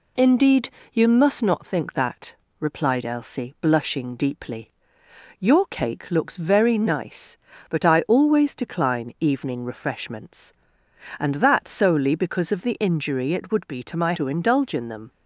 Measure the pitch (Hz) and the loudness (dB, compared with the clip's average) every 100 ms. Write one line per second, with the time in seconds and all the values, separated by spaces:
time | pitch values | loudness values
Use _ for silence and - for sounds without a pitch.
0 | _ - 254 254 269 269 - - - - | _ 2 4 6 6 4 0 -14 -6 2
1 | 233 240 285 - 208 175 - 185 175 - | 4 6 4 2 0 0 -2 -4 -2 -2
2 | 123 - - _ _ _ 151 - 147 127 | -2 -4 -16 _ _ _ -6 -2 -2 -2
3 | 120 120 120 - 123 _ 156 156 - 143 | -4 -8 -6 -8 -8 _ 2 2 2 -6
4 | 123 123 139 - - 113 113 _ _ _ | -6 -2 -2 -2 -10 -12 -12 _ _ _
5 | _ - - _ 190 311 392 - 117 - | _ -20 -20 _ 2 4 2 -4 -4 -4
6 | - 165 - - 165 202 233 226 214 147 | -2 -2 -2 -6 0 2 2 0 -2 -4
7 | - - - - _ - - 160 175 160 | -6 -8 -8 -10 _ -20 -6 0 4 4
8 | - 247 294 294 294 - 247 - 135 123 | 4 4 4 4 2 -2 -6 -2 0 -2
9 | 117 - 156 135 135 123 123 - 143 123 | -6 -2 -2 0 -4 -6 -8 -6 -8 -8
10 | - 110 - - - _ _ _ _ _ | -10 -12 -12 -12 -12 _ _ _ _ _
11 | - - 147 139 254 269 - - 196 156 | -18 -6 -4 0 2 2 0 0 2 2
12 | 135 160 175 - 170 185 247 - 202 165 | 0 0 -2 -2 -2 -2 -4 -2 0 0
13 | 151 135 131 180 185 214 - 123 - 170 | -2 -2 -2 -4 -2 -4 -4 -10 -6 -2
14 | 170 175 135 156 202 269 269 139 117 110 | -2 -2 -2 0 2 2 0 -4 -6 -10
15 | 110 _ | -12 _